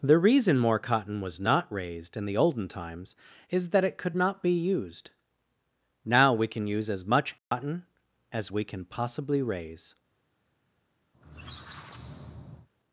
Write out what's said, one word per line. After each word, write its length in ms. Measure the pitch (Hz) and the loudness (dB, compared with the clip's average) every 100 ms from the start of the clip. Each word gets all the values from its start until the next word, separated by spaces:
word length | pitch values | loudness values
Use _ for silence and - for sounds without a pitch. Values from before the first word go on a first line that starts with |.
The 140 | 135 165 | 6 6
reason 400 | 190 277 196 135 | 8 6 6 4
more 220 | 117 110 | 4 2
cotton 420 | - 113 101 104 | 2 0 0 -4
was 180 | 95 87 | -4 -2
not 320 | 101 147 - | 2 2 0
raised 460 | 101 90 85 82 - | -6 -6 -8 -8 -6
in 80 | |
the 120 | 101 101 | -2 2
olden 300 | 165 127 92 | 2 2 -6
times 480 | 98 85 82 92 - - - _ | -6 -8 -10 -14 -18 -20 -20 _
is 180 | 180 180 | -4 0
that 140 | 190 | 0
it 160 | 185 - | 0 -2
could 180 | 180 | -4
not 260 | 170 185 190 | 0 0 0
be 120 | 180 | 0
used. 580 | 175 175 180 90 87 - _ _ _ _ _ _ _ _ _ | 0 0 -2 -4 -12 -20 _ _ _ _ _ _ _ _ _
Now 280 | 110 120 139 | 4 6 6
we 140 | 113 113 | 6 0
can 200 | 113 104 | -2 -2
use 220 | 104 107 | -2 -2
as 160 | 95 | -4
much 300 | 92 127 - | 2 2 2
cotton 480 | - _ 123 143 175 - _ _ _ _ | -14 _ -4 -4 -8 -10 _ _ _ _
as 220 | 117 101 | -6 -4
we 120 | 101 | -4
can 220 | 107 95 | -4 -8
possibly 560 | 92 - 120 - 135 143 | -10 -6 -4 -4 -2 0
raise. 560 | 123 92 82 80 - _ _ _ _ _ _ _ _ _ _ _ _ _ 78 76 - - - - - - - - - - - - - _ _ | 0 -4 -6 -12 -16 _ _ _ _ _ _ _ _ _ _ _ _ _ -20 -18 -14 -12 -12 -12 -12 -12 -14 -14 -16 -16 -18 -20 -20 _ _